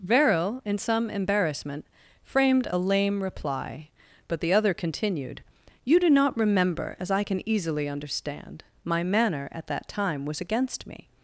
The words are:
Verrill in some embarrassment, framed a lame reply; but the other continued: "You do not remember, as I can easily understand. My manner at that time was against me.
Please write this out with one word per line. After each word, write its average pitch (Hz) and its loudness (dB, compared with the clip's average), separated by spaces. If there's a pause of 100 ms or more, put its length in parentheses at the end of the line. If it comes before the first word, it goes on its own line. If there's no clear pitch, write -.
Verrill 214 2
in 208 -2
some 226 0
embarrassment, 175 -2 (400)
framed 262 2
a 180 0
lame 196 2
reply; 147 -6 (380)
but - -4
the 165 2
other 202 4
continued: 160 -4 (420)
"You 320 6
do 359 6
not 277 6
remember, 185 2
as 180 -6
I 202 0
can 202 -2
easily 160 -2
understand. 147 -8 (180)
My 170 0
manner 180 0
at - -10
that - -4
time 160 -2
was 151 -6
against 233 -2
me. - -14 (160)